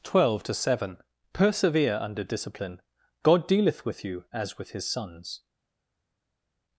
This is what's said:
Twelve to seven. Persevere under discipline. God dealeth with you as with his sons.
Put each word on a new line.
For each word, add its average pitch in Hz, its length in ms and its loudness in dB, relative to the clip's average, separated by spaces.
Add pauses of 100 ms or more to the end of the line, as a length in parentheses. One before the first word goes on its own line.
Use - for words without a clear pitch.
Twelve 127 400 2
to - 100 -4
seven. 101 480 -2 (320)
Persevere 160 640 2
under 107 280 -4
discipline. 95 560 -8 (420)
God 170 240 6
dealeth 196 380 2
with - 180 -4
you 90 300 -8
as 110 260 -6
with 95 120 -10
his 98 200 -8
sons. 87 540 -10 (1400)